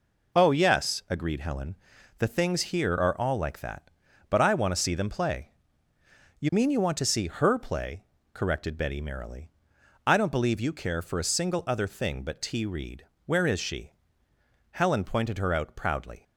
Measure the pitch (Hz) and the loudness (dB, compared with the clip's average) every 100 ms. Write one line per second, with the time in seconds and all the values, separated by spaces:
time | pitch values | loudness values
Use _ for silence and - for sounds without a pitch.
0 | _ _ _ 170 180 143 180 90 - - | _ _ _ 6 6 6 4 4 2 -6
1 | _ 85 82 73 76 67 71 98 _ - | _ -2 -2 -2 -4 -4 -6 -10 _ -20
2 | - _ 113 - 175 175 - 175 120 87 | -20 _ -2 0 0 0 -2 0 0 2
3 | 90 - 123 127 76 - 62 50 _ _ | 2 2 -2 -2 -4 -6 -10 -10 _ _
4 | _ _ _ 107 165 202 98 90 - 85 | _ _ _ 4 4 4 2 0 0 0
5 | 101 - 175 67 - _ _ _ _ _ | -2 -2 -2 -2 -8 _ _ _ _ _
6 | _ - _ _ 147 185 262 269 185 160 | _ -20 _ _ 0 2 2 2 0 0
7 | 131 131 85 - 170 247 - 73 64 80 | 0 0 -2 2 2 2 -2 -4 -4 -10
8 | _ _ _ - 95 76 82 78 76 71 | _ _ _ -4 0 0 -4 -4 -4 -2
9 | 76 65 58 64 80 _ _ _ _ _ | -6 -8 -10 -12 -16 _ _ _ _ _
10 | - 185 202 135 120 107 127 165 92 85 | 2 4 4 2 2 2 -2 -4 -2 -2
11 | - 90 80 - 180 175 - 117 98 - | -2 -4 -2 -2 0 -2 -2 -2 -2 -2
12 | 107 65 69 - - 117 107 85 64 62 | -4 -4 -8 -8 -6 -4 -2 -4 -6 -12
13 | - _ - 170 170 95 - 65 60 _ | -20 _ -2 0 2 0 -2 -8 -10 _
14 | _ _ _ _ _ _ _ - 180 127 | _ _ _ _ _ _ _ -2 0 2
15 | 90 117 113 95 95 82 78 - 95 71 | 0 -2 -2 -2 0 0 0 -4 -2 -2
16 | 64 58 _ | -6 -18 _